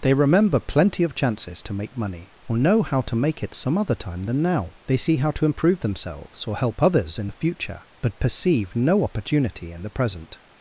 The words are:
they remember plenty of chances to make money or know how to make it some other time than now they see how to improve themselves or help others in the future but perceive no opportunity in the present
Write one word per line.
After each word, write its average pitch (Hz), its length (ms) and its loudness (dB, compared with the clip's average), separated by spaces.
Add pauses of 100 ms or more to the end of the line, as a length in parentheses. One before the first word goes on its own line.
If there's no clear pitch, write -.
they 135 140 4
remember 151 440 4
plenty 175 440 2
of 160 100 -2
chances 107 480 -2
to - 140 -6
make 101 240 -6
money 92 380 -8 (120)
or 113 100 0
know 180 260 4
how 139 180 0
to 117 160 -2
make 147 260 0
it - 100 -8
some 143 240 -2
other 196 180 0
time 87 280 -8
than 120 180 -2
now 156 340 -2 (100)
they 131 100 0
see 160 220 2
how 147 140 0
to - 140 0
improve 165 340 2
themselves - 680 -6
or 107 80 -4
help 117 260 -2
others 143 380 2
in 101 80 -4
the 101 140 -8
future 156 460 -4 (180)
but 117 160 -2
perceive 123 560 0
no 156 280 2
opportunity 117 680 -2
in 85 100 -12
the 104 80 -8
present 92 500 -4 (220)